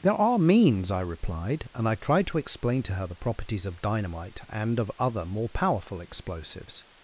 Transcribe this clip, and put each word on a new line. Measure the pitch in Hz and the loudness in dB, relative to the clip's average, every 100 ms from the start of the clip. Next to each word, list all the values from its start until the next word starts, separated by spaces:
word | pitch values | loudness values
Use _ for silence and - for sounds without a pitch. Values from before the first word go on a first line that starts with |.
"'There | 185 | 2
are | 208 214 240 | 4 4 6
means,' | 160 214 196 101 92 | 6 8 8 4 0
I | 95 | -2
replied, | 90 82 - 82 90 156 - | -2 -2 -2 -2 -2 -4 -6
and | - 113 | -2 0
I | |
tried | 110 - 165 202 | 0 2 2 2
to | 160 | -2
explain | - - 120 127 | -2 -2 0 0
to | 117 | -2
her | 92 | -4
the | 92 87 | -6 -4
properties | 123 - - 104 98 | -4 -4 -4 -4 -4
of | 85 | -4
dynamite | 104 110 95 82 87 - - | -2 -2 -2 -6 -10 -12 -10
and | 110 110 117 | -4 0 0
of | 104 - | -2 0
other | 127 110 | -2 0
more | 85 104 117 | -4 -4 -4
powerful | - 190 113 - 90 | 0 0 0 -4 -10
explosives. | 87 - - 82 78 - - - - - | -6 -6 -6 -8 -8 -10 -10 -14 -16 -20